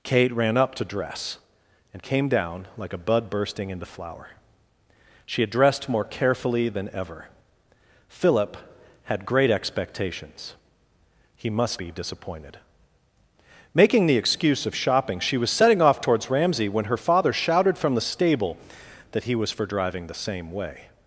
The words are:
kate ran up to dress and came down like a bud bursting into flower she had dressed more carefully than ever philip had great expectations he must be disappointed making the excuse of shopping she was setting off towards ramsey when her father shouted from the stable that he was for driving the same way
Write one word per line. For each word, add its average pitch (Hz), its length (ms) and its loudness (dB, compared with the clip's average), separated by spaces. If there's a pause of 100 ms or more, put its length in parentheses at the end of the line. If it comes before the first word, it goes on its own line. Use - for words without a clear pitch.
kate 123 300 2
ran 113 240 2
up 131 180 2
to 113 100 -4
dress 90 520 -8 (560)
and 92 80 -14
came 135 260 -2
down 95 400 -2 (100)
like 104 160 -10
a 95 40 -8
bud 110 320 0
bursting 101 400 -4
into 92 160 -10
flower - 440 -16 (960)
she - 160 -4
had 110 80 2
dressed 131 380 4
more 113 180 0
carefully 123 640 0
than 101 200 -6
ever 85 380 -10 (840)
philip 117 480 2 (460)
had 98 220 -4
great 131 260 4
expectations - 1040 -4 (800)
he 117 140 -6
must 113 280 -2
be 85 140 -10
disappointed 82 680 -12 (1160)
making 208 300 6
the 143 120 4
excuse 135 500 0
of 104 80 -4
shopping 127 440 0
she - 180 -2
was 117 120 0
setting 220 320 4
off 147 200 6
towards 113 280 2
ramsey 131 400 0
when 104 160 0
her 113 120 -2
father 170 360 2
shouted 180 440 2
from 139 180 0
the 113 60 0
stable 120 580 0 (540)
that 110 100 -2
he 120 120 -2
was 110 160 -2
for 110 140 -4
driving 92 400 -4
the 82 100 -12
same 90 360 -8
way 87 380 -10 (180)